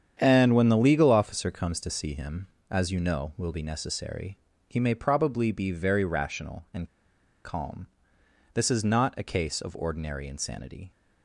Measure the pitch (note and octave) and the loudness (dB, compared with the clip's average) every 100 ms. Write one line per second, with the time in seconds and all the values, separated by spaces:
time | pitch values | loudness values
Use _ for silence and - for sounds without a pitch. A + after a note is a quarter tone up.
0 | _ - C3+ C3 B2 A#2+ A#2 A2 C3 D3+ | _ 2 6 8 8 6 6 6 6 6
1 | D3+ A2 G#2 - F#2 - F2+ E2+ E2+ - | 6 6 2 -4 -6 -4 -4 -4 -6 -6
2 | D#2 C#2 C#2 E2+ F#2+ _ _ F#2+ F2 F#2 | -6 -6 -8 -8 -12 _ _ -2 0 0
3 | F2 D2+ C#2+ - E2+ D#2+ D#2 D2+ - - | 0 -2 -4 -6 -6 -4 -6 -6 -8 -8
4 | - D#2+ F#2+ G2 _ _ _ A#2+ B2 A2+ | -8 -8 -10 -12 _ _ _ -2 0 0
5 | - C#3+ D3+ A#2+ A2+ G2+ F#2+ F2 F#2+ G2+ | 0 2 0 0 -2 0 -4 -2 0 2
6 | F#2+ D#2+ C#2+ - D2 D#2 - F2 E2 _ | 0 -2 -4 -8 -12 -14 -12 -10 -10 _
7 | _ _ _ _ - E2 C#2 - - _ | _ _ _ _ -10 -8 -8 -12 -16 _
8 | _ _ _ _ _ - - A#2+ G#2+ A2+ | _ _ _ _ _ -4 0 0 2 2
9 | C3 - - F#2 D#2+ - F#2 - D#2+ D#2 | 0 -4 -4 -2 -2 -6 -10 -6 -6 -4
10 | D#2 C#2+ C#2 C#2 - A1+ - - F#2 _ | -6 -6 -8 -10 -10 -10 -12 -14 -16 _
11 | _ _ | _ _